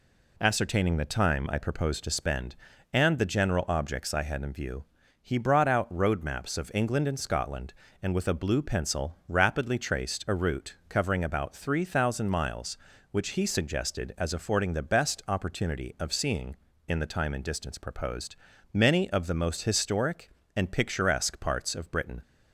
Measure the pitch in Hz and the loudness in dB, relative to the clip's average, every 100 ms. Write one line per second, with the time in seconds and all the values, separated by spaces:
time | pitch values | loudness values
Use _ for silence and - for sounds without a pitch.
0 | _ _ _ - 107 - 90 107 90 82 | _ _ _ 0 2 2 2 4 4 2
1 | 73 110 92 69 69 73 - - 80 71 | 0 2 4 4 0 -2 -2 0 0 0
2 | - - - 67 64 - - - _ 123 | -4 -2 -2 -2 -6 -14 -20 -20 _ 2
3 | 156 147 101 104 98 90 - 82 71 65 | 4 4 2 2 4 2 2 0 0 -4
4 | - 76 73 71 71 67 65 64 - _ | -2 -4 -2 -4 -4 -6 -6 -8 -12 _
5 | _ _ - 123 131 143 143 123 - 85 | _ _ -4 -2 4 4 6 2 0 2
6 | 98 101 78 64 62 - - 104 113 135 | 2 2 -2 -6 -4 -6 -2 0 2 2
7 | 143 139 - 78 60 67 64 - - _ | 0 -2 -2 0 0 -6 -10 -14 -20 _
8 | 95 92 92 82 95 127 143 98 73 71 | 0 2 2 0 2 2 2 -2 0 -2
9 | 71 - - 87 98 - 120 123 - 67 | -4 -6 -2 4 4 4 -2 -2 0 -2
10 | 64 - - 92 90 67 - - _ 107 | -2 -6 -2 2 2 0 -8 -20 _ 0
11 | 92 95 82 76 69 - - 147 180 139 | 2 0 0 -2 -4 -6 -2 -2 0 0
12 | 123 117 107 90 69 58 - - - - | 0 0 0 2 0 -4 -10 -12 -16 -20
13 | _ 101 - - 202 - 76 76 - - | _ -2 -2 -2 0 0 -2 -4 -4 -6
14 | 60 - 85 85 - 104 98 80 76 113 | -10 -4 -4 -4 0 0 2 -2 2 2
15 | 147 - - 98 90 - 90 69 64 - | 2 -4 -2 -2 -2 -2 -2 -2 -6 -6
16 | 82 - 143 90 64 65 _ _ - 82 | -4 -2 -2 -2 -4 -12 _ _ -4 -2
17 | 73 - 76 69 67 76 71 - - - | -2 -2 -2 -2 -4 -6 -8 -10 -10 -6
18 | 64 62 - - - - _ 101 117 175 | -6 -6 -10 -16 -20 -20 _ 4 6 6
19 | 190 98 85 82 85 - - - - 101 | 2 0 2 2 0 0 0 0 0 0
20 | 135 170 - - _ - 185 - 120 - | 0 -4 -14 -20 _ -2 0 0 -2 2
21 | 95 65 - - - 64 - - 82 82 | 2 2 -2 -4 -2 -2 -4 -8 -4 -4
22 | - 62 - _ _ | -4 -10 -12 _ _